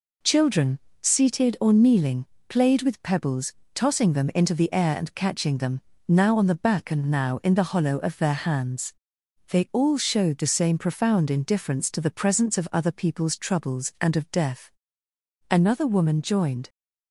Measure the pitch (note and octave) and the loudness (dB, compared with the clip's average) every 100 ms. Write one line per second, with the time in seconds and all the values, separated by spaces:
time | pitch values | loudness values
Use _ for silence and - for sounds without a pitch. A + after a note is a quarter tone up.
0 | _ _ - D4+ D#4 F3 C3+ C3 - _ | _ _ 0 2 2 2 0 -2 -10 _
1 | - - C4 - B3 A3 A3 G#3+ B3 A3+ | -4 2 2 2 -2 2 4 6 6 4
2 | C#3+ B2+ B2+ - _ A#3+ B3+ C4 C4 - | 2 -2 -8 -18 _ 0 2 2 0 -4
3 | - F#3 D3 C3 C3+ - - - C4 - | -4 -2 0 -4 -6 -12 -16 -4 -2 2
4 | G3+ C#3+ C#3 F3 F3 E3 E3+ F#3 E3+ D3 | 2 2 0 0 0 0 0 0 0 -2
5 | E3 - F#3+ - D#3 C3+ B2+ C3 _ - | -6 -4 -6 -2 -4 -2 -4 -6 _ -14
6 | - F3 G3+ A3+ F#3+ E3+ A3+ F#3 - D3+ | 2 4 4 2 0 0 0 -2 -2 -4
7 | C#3+ D3 C3 B2+ F#3 F#3+ F3 F#3+ D3 C#3 | 0 -2 -2 -2 0 0 0 0 0 -2
8 | - - D#3 C#3+ F3 C#3+ B2+ B2+ - _ | -4 -2 -2 0 -2 -2 -4 -6 -10 _
9 | _ _ _ _ _ F3+ F3+ - C#4+ C#4+ | _ _ _ _ _ -2 0 0 0 0
10 | - A3 F3+ C#3+ D3+ - E3+ E3 F3+ - | -2 0 0 -2 -4 0 0 0 -2 -2
11 | A3+ G#3 D3 C#3+ C#3 G#3 - C3+ - - | 0 2 0 -2 -2 -4 -2 -4 -4 -4
12 | D#3+ - G3 G3 A#3 - E3 E3+ E3 - | -6 -2 -2 0 0 -2 -2 -2 -2 -2
13 | F3 - D#3+ - - F3+ C3+ C3 C3+ _ | -4 -2 -6 -6 -4 -4 -2 -6 -8 _
14 | E3 D#3+ D3+ F3+ C#3+ B2+ - _ _ _ | 0 0 -2 -4 -4 -6 -16 _ _ _
15 | _ _ _ _ _ F3+ F3+ B3 D4 G3+ | _ _ _ _ _ 2 4 2 0 2
16 | D#3+ D#3 - G3+ D#3 B2 B2+ _ _ _ | 2 0 -2 -2 -2 -4 -10 _ _ _
17 | _ | _